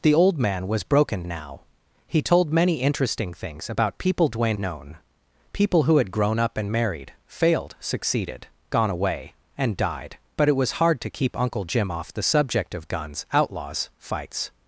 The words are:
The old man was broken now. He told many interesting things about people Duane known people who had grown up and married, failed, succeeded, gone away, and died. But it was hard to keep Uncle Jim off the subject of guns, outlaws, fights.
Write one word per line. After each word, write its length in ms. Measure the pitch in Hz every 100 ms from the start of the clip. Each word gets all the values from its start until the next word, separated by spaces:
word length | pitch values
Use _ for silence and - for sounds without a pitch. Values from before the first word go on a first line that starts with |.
The 120 | 156
old 240 | 151 185 165
man 280 | 110 95 92
was 160 | 107
broken 440 | - 139 151 98 87
now. 340 | 82 73 69 _ _ _ _ _
He 160 | 160
told 280 | - 180 160
many 300 | 160 180 147
interesting 540 | 135 143 131 - 92
things 340 | 87 87 73 -
about 300 | 113 107 _
people 300 | 185 - 151
Duane 280 | 117 113 104
known 400 | 95 76 71 76 _ _ _ _ _
people 320 | - 202 175
who 140 | 135 156
had 120 | 101
grown 300 | 107 104 113
up 180 | 117 -
and 140 | 101
married, 400 | 113 113 80 69 - _
failed, 480 | - 165 156 71 -
succeeded, 720 | - 117 - 127 87 65 - _ _
gone 180 | 123 107
away, 460 | 90 95 78 67 _ _ -
and 200 | 131 95
died. 400 | 92 73 - - _ -
But 120 | 147
it 80 | 135
was 260 | 127 -
hard 180 | 170 147
to 80 | -
keep 280 | - 131 -
Uncle 260 | 123 110
Jim 280 | 90 117 98
off 200 | 85 -
the 120 | -
subject 500 | - 151 139 117 -
of 140 | 85 76
guns, 360 | 87 76 73 -
outlaws, 560 | 143 151 90 73 76 - _
fights. 500 | - 80 73 - - _